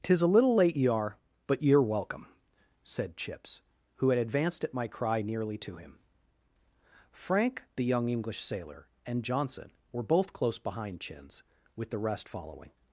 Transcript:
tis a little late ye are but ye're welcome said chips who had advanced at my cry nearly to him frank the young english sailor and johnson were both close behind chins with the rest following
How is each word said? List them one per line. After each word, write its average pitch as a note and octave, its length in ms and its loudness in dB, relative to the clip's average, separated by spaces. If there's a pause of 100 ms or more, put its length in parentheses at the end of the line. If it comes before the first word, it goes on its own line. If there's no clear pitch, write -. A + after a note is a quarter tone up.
tis F3+ 180 4
a F3 60 4
little A#3 280 6
late F3 220 4
ye C3 120 4
are A2 300 0 (320)
but C3+ 120 2
ye're C#3+ 220 8
welcome G#2+ 440 -2 (580)
said F#2 320 -6
chips - 460 -10 (340)
who C3 140 2
had B2 80 2
advanced C#3 440 0
at - 100 -6
my B2 140 -4
cry A2+ 340 -2
nearly G#2+ 360 -4
to G2 180 -10
him D2+ 240 -18 (1120)
frank A3+ 520 0 (120)
the C3 80 -2
young A#2+ 240 2
english A#2 340 -2
sailor D2+ 460 -6 (180)
and A#2+ 200 -2
johnson C3 480 -4 (180)
were A#2+ 120 -4
both F3 300 2
close A#2 240 0
behind G2+ 440 -6
chins - 420 -12 (320)
with A2+ 160 -8
the A2 80 -4
rest G#2+ 300 -2
following D2+ 420 -12 (220)